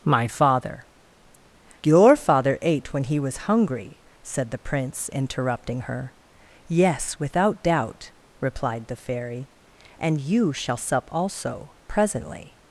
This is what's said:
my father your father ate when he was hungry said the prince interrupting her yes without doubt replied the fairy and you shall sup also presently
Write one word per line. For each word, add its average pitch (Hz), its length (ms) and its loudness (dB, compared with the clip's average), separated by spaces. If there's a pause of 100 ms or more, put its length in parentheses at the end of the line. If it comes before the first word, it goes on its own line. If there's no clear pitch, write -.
my 120 240 2
father - 580 0 (960)
your 185 320 8
father 135 460 2
ate 151 320 -2
when 139 100 -2
he 147 160 -2
was 135 280 -6
hungry 185 520 0 (240)
said 120 280 -6
the 127 60 -8
prince 139 520 -6
interrupting 127 720 -4
her 127 320 -8 (540)
yes 170 520 0
without 190 440 0
doubt 156 480 -2 (280)
replied 117 480 -4
the 123 80 -8
fairy 120 540 -8 (500)
and 160 220 0
you 175 320 2
shall - 240 -4
sup - 320 -2
also 165 640 -6 (140)
presently - 680 -2 (140)